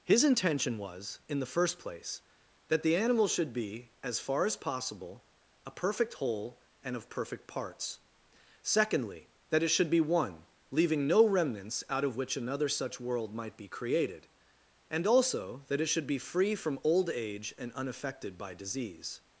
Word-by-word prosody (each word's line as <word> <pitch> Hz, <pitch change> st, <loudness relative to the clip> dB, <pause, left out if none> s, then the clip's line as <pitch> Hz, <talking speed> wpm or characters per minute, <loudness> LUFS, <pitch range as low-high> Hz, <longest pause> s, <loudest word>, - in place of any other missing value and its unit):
His 235 Hz, -, +7 dB
intention 165 Hz, -, +4 dB
was, 100 Hz, 0 st, -8 dB
in 145 Hz, -2 st, -1 dB
the 130 Hz, -1 st, -4 dB
first 175 Hz, 0 st, +2 dB
place, 85 Hz, -, -8 dB, 0.5 s
that 160 Hz, 0 st, +3 dB
the 160 Hz, +1 st, +5 dB
animal 225 Hz, +2 st, +4 dB
should 160 Hz, -9 st, +1 dB
be 115 Hz, 0 st, -6 dB
as 125 Hz, -3 st, -1 dB
far 135 Hz, +1 st, +1 dB
as 215 Hz, -, +1 dB
possible 130 Hz, -7 st, -5 dB, 0.4 s
a -, -, -10 dB
perfect 215 Hz, +5 st, -1 dB
whole 120 Hz, -2 st, -3 dB, 0.2 s
and 125 Hz, -2 st, -4 dB
of 120 Hz, -, -9 dB
perfect -, -, -6 dB
parts: -, -, -6 dB, 0.6 s
secondly, -, -, +2 dB, 0.2 s
that 155 Hz, -, +5 dB
it 165 Hz, -, +3 dB
should 165 Hz, +1 st, +4 dB
be 170 Hz, -1 st, +6 dB
one, 150 Hz, -, 0 dB, 0.3 s
leaving 155 Hz, -1 st, +3 dB
no 215 Hz, +10 st, +8 dB
remnants 125 Hz, -, 0 dB
out 135 Hz, 0 st, 0 dB
of 135 Hz, -4 st, 0 dB
which 130 Hz, +1 st, -1 dB
another 140 Hz, +3 st, -1 dB
such 140 Hz, -, -1 dB
world 120 Hz, -3 st, -3 dB
might 115 Hz, -1 st, -7 dB
be 105 Hz, -, -13 dB
created: -, -, -1 dB, 0.6 s
and 160 Hz, +3 st, -1 dB
also 245 Hz, -, +4 dB
that 140 Hz, +1 st, 0 dB
it 160 Hz, -, +2 dB
should 160 Hz, -2 st, +1 dB
be 145 Hz, -, +1 dB
free 185 Hz, -, +1 dB
from 155 Hz, -8 st, -3 dB
old 170 Hz, +2 st, +4 dB
age 105 Hz, -4 st, -5 dB
and 120 Hz, -1 st, -7 dB
unaffected 130 Hz, -6 st, -6 dB
by 95 Hz, -3 st, -9 dB
disease. 100 Hz, -1 st, -6 dB
135 Hz, 170 wpm, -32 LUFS, 115-170 Hz, 0.6 s, no